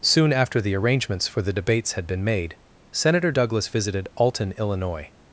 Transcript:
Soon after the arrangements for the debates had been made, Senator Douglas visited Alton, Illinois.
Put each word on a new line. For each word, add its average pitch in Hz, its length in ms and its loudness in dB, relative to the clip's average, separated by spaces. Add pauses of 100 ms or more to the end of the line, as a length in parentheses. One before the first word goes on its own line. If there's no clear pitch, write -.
Soon 156 300 4
after 131 260 2
the 101 160 0
arrangements 107 520 0
for - 160 -4
the 95 100 0
debates 113 380 0
had 90 160 -6
been 92 160 -2
made, 98 340 -2 (340)
Senator 170 400 2
Douglas 117 380 0
visited 98 480 -2
Alton, 117 420 2
Illinois. 92 540 -4 (220)